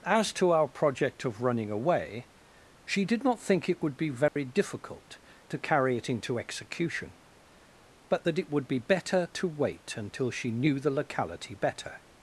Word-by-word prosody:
As 215 +2 +4
to 185 -3 +4
our 160 -3 +6
project 140 -1 0
of 120 -2 -4
running 120 -4 +1
away, 105 0 0 0.6
she 200 0 +1
did 235 +4 +1
not 250 -4 +3
think 190 -3 +2
it 175 -1 0
would 155 -5 0
be 160 +4 -1
very 145 +1 +1
difficult 140 +10 -4 0.3
to - - -5
carry 130 -6 +3
it 115 - -5
into 120 -7 -2
execution, - - -4 1.0
but - - +1
that 170 +1 +1
it 185 - -1
would 145 -3 -1
be 135 - +1
better 180 - +2
to 190 - -1
wait 150 -3 -3
until 115 +4 -3
she 120 0 -3
knew 135 +4 +2
the 150 +1 +1
locality 145 +2 -4
better. - - -4
150 Hz, 170 wpm, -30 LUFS, 125-180 Hz, 1.0 s, our